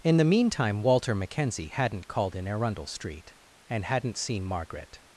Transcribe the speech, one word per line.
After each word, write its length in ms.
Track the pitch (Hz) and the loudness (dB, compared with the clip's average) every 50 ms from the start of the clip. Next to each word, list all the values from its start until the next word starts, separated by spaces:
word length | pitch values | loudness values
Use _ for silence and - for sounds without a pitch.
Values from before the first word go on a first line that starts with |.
| - | 6
In 140 | 165 165 | 6 6
the 80 | 160 156 | 6 6
meantime 560 | 156 190 226 247 226 - - 127 107 101 107 | 6 6 6 4 2 2 2 0 0 0 2
Walter 320 | 104 127 127 127 - - 107 | 4 4 4 4 4 0 -2
Mackenzie 540 | 98 95 - - - 147 123 - - 82 | -2 -2 -4 -2 -2 -2 -2 -2 -6 -8
hadn't 400 | 76 - - 131 113 110 95 85 | -6 -2 -2 -2 -2 -2 -6 -10
called 280 | - - 120 101 95 87 | -4 -2 -2 -2 0 -2
in 120 | 92 90 | -4 -4
Arundel 400 | 98 104 107 117 113 101 80 73 | -4 -2 0 -2 -2 -2 -4 -8
Street, 480 | - - - - 92 76 80 - - - - - - - _ _ - | -10 -10 -10 -10 -10 -10 -10 -14 -20 -20 -20 -20 -20 -20 _ _ -6
and 160 | 120 110 92 | -6 -4 -2
hadn't 320 | - 131 127 127 123 101 | -2 -2 -2 -2 -2 -6
seen 280 | - - - 117 98 92 | -6 -6 -4 -4 -4 -4
Margaret. 560 | 95 95 85 82 - - 73 76 - - - - - - | -4 -4 -6 -6 -8 -12 -14 -14 -14 -20 -20 -20 -20 -20